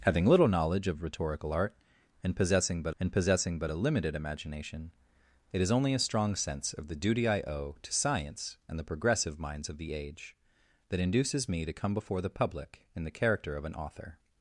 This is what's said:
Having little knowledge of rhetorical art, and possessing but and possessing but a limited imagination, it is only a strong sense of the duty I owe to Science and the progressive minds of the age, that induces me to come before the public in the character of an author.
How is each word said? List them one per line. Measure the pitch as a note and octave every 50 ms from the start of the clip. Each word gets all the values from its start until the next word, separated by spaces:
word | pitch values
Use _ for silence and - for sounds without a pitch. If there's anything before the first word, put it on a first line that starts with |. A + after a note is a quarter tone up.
Having | - - E2+ F2 F2
little | A2+ F3 F#3 E3
knowledge | A#2+ F#2 E2+ D#2+ D#2+ F2+ G2 F#2+
of | G2 E2 D2+ E2
rhetorical | D#2+ - - E2+ D#2 D2+ D2 - D2+ D#2
art, | E2 F#2+ G#2 _ _ _ _ _ _ _ _ _ _ -
and | F#2 F2
possessing | - G2 E2+ F#2+ F#2 - - F2 E2+
but | D2+ E2 D#2 _
and | F#2 F2+
possessing | - G2+ F2 F#2+ F#2+ F2+ - F#2 E2+
but | D#2 E2 D#2
a | D#2
limited | E2 G#2 D3 D#3+ A2+ D#2+ D#2+ D2+
imagination, | D2+ D#2 D2+ D2+ D2+ - D#2+ D2+ D2+ D2+ - - D#2+ D#2+ E2+ _ _ _ _ _ _ _ _ _ _ _ _
it | - F#2
is | F#2 F2
only | A#2+ B2+ C#3 C3+ C3+
a | B2+
strong | - - - G#2+ G#2+ G#2 G2
sense | - - - C#2+ C#2 - - -
of | - D#2
the | D2+ E2+
duty | D2 F2 G#2 A2+ A#2+ A#2
I | A2+ G#2+ G2
owe | - - D2+ C#2+ C#2+ C#2+ D2 -
to | - -
Science | - - - C#3+ C#3+ F2+ D2 C#2 - - - - - _ _ -
and | D#2+ D#2+
the | D2+
progressive | - E2 D#2 F2 A#2+ A2+ - - E2 D2+ D2+
minds | E2 D2 D2+ D2+ D2 -
of | D#2+ D2+
the | E2+ D2+ D2+
age, | D2 D2 D2 D#2 - - - _ _ _ _ _ _ _ _ _ _ _ _
that | G2 F2+
induces | F2+ F2+ F#2+ B2+ C3+ - - C#3+ - -
me | F2+ E2 D#2+
to | D#2
come | D#2+ - - G2+ G2+
before | G#2+ - - G2 F#2
the | F2+ F#2
public | - - B2 E2 D#2+ - - - - - _ _ _
in | - E2
the | D#2
character | - - - - G#2 F#2 - - D2
of | D2 D2
an | D#2 -
author. | - D#2 D2 - - - D#2 D#2 _ _ _ _ _